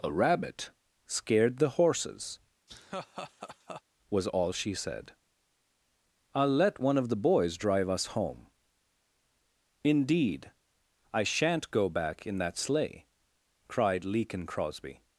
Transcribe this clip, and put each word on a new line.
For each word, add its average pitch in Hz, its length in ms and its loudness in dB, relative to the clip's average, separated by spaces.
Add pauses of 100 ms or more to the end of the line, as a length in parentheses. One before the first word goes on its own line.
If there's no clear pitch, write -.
"A 78 80 -2
rabbit 107 600 0 (340)
scared 117 520 2
the 135 200 0
horses," - 640 0 (1700)
was 98 180 0
all 92 240 0
she 101 220 -4
said. - 400 -8 (1200)
"I'll 139 140 4
let 160 300 2
one 139 180 2
of 123 100 0
the 117 80 2
boys 104 400 2
drive 98 320 2
us 92 200 -2
home." 65 400 -6 (1300)
"Indeed, 143 680 2 (640)
I 110 100 0
shan't 156 480 0
go 101 160 4
back 82 400 -4
in 101 100 -4
that 87 200 -2
sleigh," - 500 -4 (640)
cried 95 340 0
Leakin 98 440 -4
Crosby. 76 540 -8 (160)